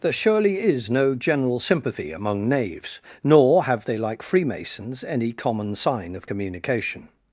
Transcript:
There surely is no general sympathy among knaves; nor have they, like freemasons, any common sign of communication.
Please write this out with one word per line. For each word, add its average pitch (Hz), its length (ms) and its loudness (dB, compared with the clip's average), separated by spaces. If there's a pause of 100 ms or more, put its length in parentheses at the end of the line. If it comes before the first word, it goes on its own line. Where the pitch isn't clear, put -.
There 240 100 0
surely 214 480 2
is 131 300 0
no 135 240 2
general 127 460 0
sympathy 110 520 -2
among 101 380 -2
knaves; 107 500 -4 (240)
nor 147 420 6
have 120 200 0
they, 117 120 -2
like 110 260 -6
freemasons, 123 800 -2
any 117 280 -2
common 107 440 -4
sign 101 400 -2
of 87 100 -12
communication. 101 840 -6 (240)